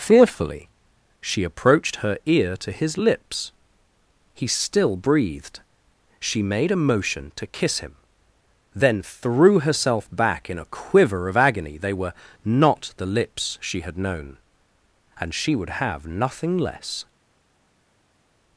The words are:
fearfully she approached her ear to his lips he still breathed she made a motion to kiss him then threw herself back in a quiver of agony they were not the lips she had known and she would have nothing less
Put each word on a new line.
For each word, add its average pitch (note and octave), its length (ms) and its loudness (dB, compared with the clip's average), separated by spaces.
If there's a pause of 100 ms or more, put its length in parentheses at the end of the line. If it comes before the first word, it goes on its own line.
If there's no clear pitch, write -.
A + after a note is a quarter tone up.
fearfully F2+ 680 4 (500)
she - 220 -2
approached - 540 2
her G#2 280 -2
ear G#2+ 320 2
to - 140 -10
his D#3 260 -4
lips - 540 -2 (840)
he - 140 -6
still C#3+ 500 0
breathed F#2+ 640 0 (600)
she - 220 -2
made G#2 300 0
a G3+ 40 0
motion A2 600 0
to - 100 -10
kiss - 340 -4
him C#2+ 180 -14 (760)
then G#2 300 2
threw D#3+ 560 4
herself C3+ 520 0
back A2+ 380 0
in F2+ 80 -6
a D#2+ 80 -10
quiver G#2 640 2
of F#2+ 80 0
agony G2+ 400 2
they G2 160 -4
were F2+ 200 -4 (300)
not C3 540 2
the F#2+ 80 -6
lips - 560 -4
she - 200 -8
had E2+ 140 -12
known E2 420 -6 (840)
and E2+ 160 -6
she D#3 200 -2
would G2 140 -4
have F2+ 340 -4
nothing B2+ 540 -4
less - 480 -6 (1500)